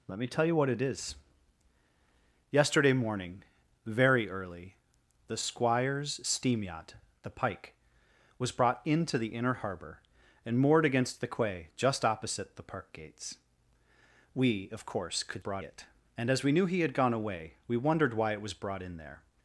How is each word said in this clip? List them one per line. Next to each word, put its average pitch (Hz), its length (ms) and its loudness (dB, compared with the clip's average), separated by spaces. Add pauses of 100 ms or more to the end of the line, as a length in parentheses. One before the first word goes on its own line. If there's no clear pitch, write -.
Let 95 120 -8
me 127 80 -2
tell 156 180 0
you 165 100 2
what 143 140 4
it 113 120 0
is. 127 340 -4 (1400)
Yesterday 143 420 6
morning, 101 500 -2 (420)
very 120 440 4
early 90 460 -10 (520)
the 110 100 -6
Squire's 131 880 0
steam 120 380 0
yacht, 85 340 -10 (280)
the - 60 -10
Pike, - 440 -4 (640)
was 123 140 -2
brought 123 320 2
into 160 340 0
the 113 160 -2
inner 120 200 0
harbour 90 480 -8 (440)
and 117 140 2
moored 151 240 6
against 131 380 0
the 120 60 -4
quay 95 400 -4 (100)
just 131 260 2
opposite 107 540 -2
the 87 60 -16
park - 280 -14
gates. - 460 -16 (1000)
We, 113 380 2
of 110 120 -14
course, - 380 -4
could - 220 -12
brought 98 260 -6
it, - 240 -16 (320)
and 120 140 0
as 131 120 2
we 139 80 4
knew 175 140 4
he 180 160 0
had 151 140 0
gone 127 180 4
away 101 400 -6 (140)
we 120 100 0
wondered 147 380 2
why 110 180 2
it 104 80 -6
was 107 140 -10
brought 98 260 -6
in 90 160 -10
there. 73 240 -16 (240)